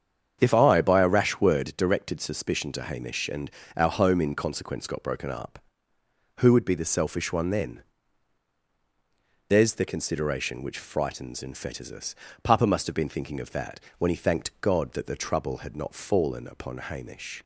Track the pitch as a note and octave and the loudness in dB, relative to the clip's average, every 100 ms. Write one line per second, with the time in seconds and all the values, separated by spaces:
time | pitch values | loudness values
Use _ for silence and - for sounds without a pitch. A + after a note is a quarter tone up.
0 | _ _ _ _ B2 A2+ C#3 F2+ D#2+ F#2+ | _ _ _ _ 4 6 6 6 6 6
1 | F#2 G2+ - - F#2+ D2 C2 - F2+ G2 | 6 4 2 2 4 4 -2 -2 0 0
2 | - D#2 - D2+ - E2 D2 C2+ B1+ C2 | -2 -8 -6 -6 -4 -4 -4 -8 -8 -8
3 | A#1+ - - C#2+ C#2+ - - - E2 - | -8 -8 -6 -6 -8 -12 -12 0 0 4
4 | F#2+ F2+ D2+ C#2+ D#2 - - A#1 - - | 4 4 2 0 -4 -6 -8 -8 -8 -8
5 | C2+ B1+ C#2+ A#1 - - _ _ _ _ | -6 -6 -6 -8 -10 -16 _ _ _ _
6 | _ _ _ - B2 A#2+ F#2+ E2+ D#2+ - | _ _ _ 4 6 6 4 -2 -2 -2
7 | D#2 F2 - E2+ E2+ G#2 C#2+ A1+ _ _ | -2 -2 -4 -2 -2 -2 -4 -10 _ _
8 | _ _ _ _ _ _ _ _ _ _ | _ _ _ _ _ _ _ _ _ _
9 | _ _ _ _ _ G2+ A2+ - G2 E2+ | _ _ _ _ _ 6 6 2 -4 -4
10 | - D2 D2+ C2+ - B1 C#2 - - - | -4 -2 -2 -2 -6 -8 -8 -10 -8 -4
11 | C#2 - B1+ B1+ C2 - - - A#1+ - | -4 -6 -12 -10 -12 -10 -10 -10 -14 -12
12 | - - - - - A2 G#2+ E2+ - D2+ | -12 -14 -20 -8 2 4 6 2 2 -2
13 | D2 - C#2 C#2+ B1+ D2 - - - _ | -2 -4 -6 -8 -6 -8 -8 -14 -20 _
14 | F2 E2 G2 E2 - _ G#2 F2 C2+ - | 0 2 0 0 -4 _ 0 0 0 -6
15 | - C2+ - D#2+ C#2 B1+ D#2 D2 D2+ - | -6 -8 -2 -2 -2 -8 -8 -8 -10 -10
16 | - G2 D2+ B1 A#1+ - - B1+ - C2+ | 0 2 2 -4 -12 -12 -10 -10 -8 -10
17 | A#1 - - - | -10 -14 -14 -14